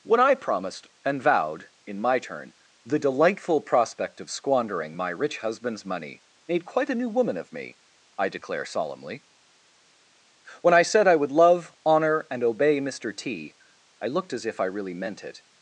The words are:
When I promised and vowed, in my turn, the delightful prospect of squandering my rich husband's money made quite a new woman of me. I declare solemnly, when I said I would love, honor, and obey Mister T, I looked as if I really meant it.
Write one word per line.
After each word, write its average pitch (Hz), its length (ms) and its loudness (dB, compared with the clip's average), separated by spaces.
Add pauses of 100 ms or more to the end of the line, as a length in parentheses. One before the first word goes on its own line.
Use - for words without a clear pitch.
When 220 160 4
I 262 140 4
promised 95 540 -4 (180)
and 139 160 -2
vowed, 87 480 2 (180)
in 101 140 -10
my 123 200 0
turn, 71 340 -12 (320)
the 143 200 -2
delightful 156 540 2
prospect 110 640 0
of - 80 -14
squandering 101 680 -2
my 90 140 -4
rich 113 280 -6
husband's 110 460 -8
money 87 380 -10 (260)
made 175 180 -2
quite 277 220 -2
a 269 80 -2
new 240 140 -4
woman 208 260 0
of 82 160 -10
me. 67 260 -12 (380)
I 98 120 -2
declare 85 360 -6
solemnly, 76 600 -8 (1400)
when 175 120 6
I 170 100 8
said 208 240 4
I 175 80 8
would 143 160 0
love, 170 420 6 (100)
honor, 156 460 2
and 123 140 -4
obey 139 360 2
Mister 127 320 -6
T, 82 440 -10 (440)
I 107 60 -8
looked 180 260 -4
as 113 140 -8
if 110 140 -6
I 98 60 2
really 95 280 -6
meant 90 300 -8
it. - 180 -14 (200)